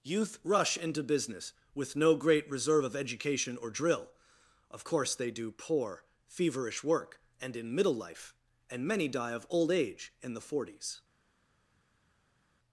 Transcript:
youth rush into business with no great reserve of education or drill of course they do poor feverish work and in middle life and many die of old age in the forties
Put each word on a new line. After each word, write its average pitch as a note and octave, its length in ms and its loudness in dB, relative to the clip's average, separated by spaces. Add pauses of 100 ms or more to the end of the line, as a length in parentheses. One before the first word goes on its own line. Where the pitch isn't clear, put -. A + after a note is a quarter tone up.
youth G3 400 0
rush F#3+ 340 4
into D#3+ 260 -2
business A#2 500 -2 (220)
with C#3 200 -4
no D#3+ 200 8
great D3 340 4
reserve C#3 340 2
of B2+ 120 -4
education B2+ 600 -2
or A#2 120 -8
drill C3+ 400 0 (640)
of - 160 -14
course D3 280 0
they B2 160 -2
do A2+ 220 -6
poor A2+ 560 -2 (220)
feverish C3 560 -2
work D3 360 0 (220)
and B2+ 160 -8
in A#2 180 -6
middle F3+ 200 4
life F2 400 -10 (340)
and B2+ 180 -6
many F#3+ 220 0
die B2 220 -2
of A#2 160 -6
old E3+ 240 2
age D3 500 0
in B2 120 -8
the A2+ 80 -8
forties - 580 -6 (1700)